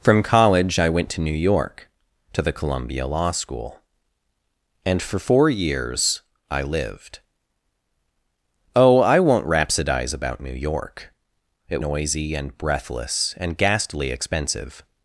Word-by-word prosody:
From 105 -3 +5
college 95 -6 +4
I 85 -1 +4
went 85 +1 -1
to - - -5
New 75 -1 -2
York, 95 +4 -1 0.5
to - - 0
the - - -1
Columbia 65 -3 -5
Law 80 +5 -2
School. 85 -2 -6 1.1
And 90 -1 0
for 100 +3 -5
four 130 +8 +5
years 70 - 0 0.3
I 70 0 -2
lived. 75 +4 -7 1.6
Oh, 125 0 +8
I 130 +6 +6
won't 135 - +4
rhapsodize 75 -6 +1
about - - -6
New 65 -2 -11
York. 75 +4 -7 0.6
It - - -4
noisy 75 +1 -3
and 70 -1 -9
breathless - - -3
and 85 -3 -6
ghastly 100 -10 0
expensive. - - -5
80 Hz, 130 wpm, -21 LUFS, 75-100 Hz, 1.6 s, Oh